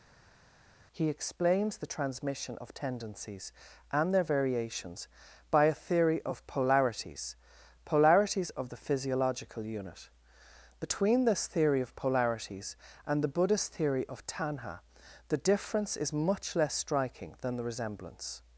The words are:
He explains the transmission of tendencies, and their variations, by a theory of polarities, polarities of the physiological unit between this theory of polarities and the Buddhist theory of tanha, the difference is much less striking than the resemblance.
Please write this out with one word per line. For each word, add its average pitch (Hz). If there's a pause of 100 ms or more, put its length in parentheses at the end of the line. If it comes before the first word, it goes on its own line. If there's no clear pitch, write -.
(920)
He 160
explains 185
the -
transmission 135
of -
tendencies, 113 (380)
and 170
their 180
variations, 123 (440)
by 151
a 156
theory 165
of -
polarities, 131 (480)
polarities 170
of 131
the 131
physiological 131
unit 101 (680)
between 226
this 220
theory 147
of -
polarities 120 (280)
and 147
the 147
Buddhist 180
theory 139
of -
tanha, 123 (480)
the 151
difference 202
is 143
much 160
less 156
striking 131
than 123
the 120
resemblance. 110 (140)